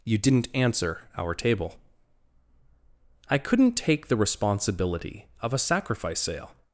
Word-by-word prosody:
You 115 -2 +1
didn't 125 +2 +4
answer 125 -3 0
our 85 0 -4
table. 115 +4 -1 1.5
I 140 - +4
couldn't 245 - +4
take 155 -8 +1
the 125 - +2
responsibility 100 -4 -1
of 115 +3 -4
a 135 - +1
sacrifice - - -1
sale." - - -4
115 Hz, 125 wpm, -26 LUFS, 100-135 Hz, 1.5 s, didn't